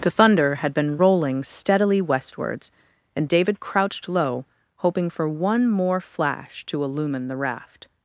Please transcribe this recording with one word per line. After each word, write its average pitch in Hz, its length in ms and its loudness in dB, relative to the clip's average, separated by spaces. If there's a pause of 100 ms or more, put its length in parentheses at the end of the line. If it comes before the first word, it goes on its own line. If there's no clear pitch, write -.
The - 80 2
thunder 175 500 4
had 139 160 -4
been 147 280 0
rolling 160 440 2
steadily 196 600 0
westwards, 131 680 -4 (460)
and 151 140 -2
David 180 300 2
crouched - 500 -4
low, 139 340 -2 (340)
hoping 175 300 0
for 165 180 -4
one 202 440 0
more 185 320 0
flash - 640 -6
to 143 180 -4
illumine 139 440 -4
the 131 100 -6
raft. - 500 -8 (160)